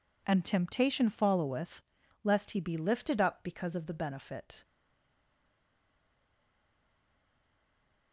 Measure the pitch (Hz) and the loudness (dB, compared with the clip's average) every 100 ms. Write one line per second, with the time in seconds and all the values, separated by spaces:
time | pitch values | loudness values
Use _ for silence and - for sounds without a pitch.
0 | _ _ - 190 - 190 180 - 262 - | _ _ 2 2 4 0 0 2 0 4
1 | 233 - 202 190 143 131 170 - _ _ | 0 2 2 2 0 -4 -8 -12 _ _
2 | _ _ 208 202 - 202 170 165 165 233 | _ _ 2 2 2 -4 -2 -2 0 0
3 | - 226 185 - 180 - 180 170 160 160 | 0 2 2 0 -12 -6 -6 -6 -8 -6
4 | 156 135 - 131 _ - _ _ _ _ | -6 -8 -10 -12 _ -20 _ _ _ _
5 | _ _ _ _ _ _ _ _ _ _ | _ _ _ _ _ _ _ _ _ _
6 | _ _ _ _ _ _ _ _ _ _ | _ _ _ _ _ _ _ _ _ _
7 | _ _ _ _ _ _ _ _ _ _ | _ _ _ _ _ _ _ _ _ _
8 | _ | _